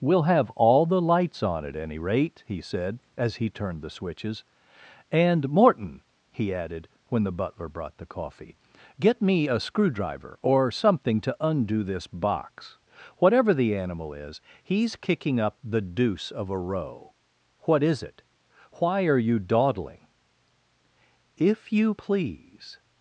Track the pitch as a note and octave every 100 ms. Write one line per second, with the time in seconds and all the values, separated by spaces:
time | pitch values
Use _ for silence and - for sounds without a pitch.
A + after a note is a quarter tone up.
0 | B2+ F3+ D#3 E3+ A2 - A2+ C3 E3 F#3
1 | E3+ E3+ F3+ - G#2 E2 D2 D2+ D#2 D#2
2 | E2+ A#2 D#3+ _ - F#2 - G2 F2+ A#2
3 | _ - A#2 - A2+ - G2+ E2 D2+ -
4 | F2+ - G#2+ A2 _ _ _ - - -
5 | _ D#3 F3 E3+ C#3 D3+ A#3+ - F#2+ C2
6 | _ _ _ - G#2 F2+ E2 E2 - _
7 | _ A#2 G2+ F2 F2+ - E2 D#2 D2 -
8 | D2+ - D#2 - - - _ _ - -
9 | F3+ A#3+ F#3+ F#3 D3 A#2 - - G3+ G#2
10 | F2+ C#2+ - - B2+ C3+ C3 - G#3+ F3
11 | B2+ A2 C3 - D#3 D3+ G#2 A2 G2 F#2
12 | - F2+ G#2 E2+ - - - _ _ -
13 | - _ F3+ A#3+ A3 D3 A#2 G2+ F#2 E2+
14 | D#2 D2 D2 D2+ _ - _ G3 A3+ -
15 | - E3+ D#3 B2 G#2+ _ A2+ A2+ F#2+ F2+
16 | B2 F2+ - - F#2+ F#2+ F2+ F#2+ C#2+ A#1+
17 | - _ _ _ _ _ - D3+ D3+ D3+
18 | D2 _ _ _ _ _ - - E3+ G3
19 | F3 C3+ A2+ A2+ F#2 A2+ C#3 G#2+ C#2 -
20 | _ _ _ _ _ _ _ _ _ _
21 | _ _ _ _ F3 A3 - G#3+ A3 G#3
22 | - G3+ C#3+ D#2 _ _ - - _ _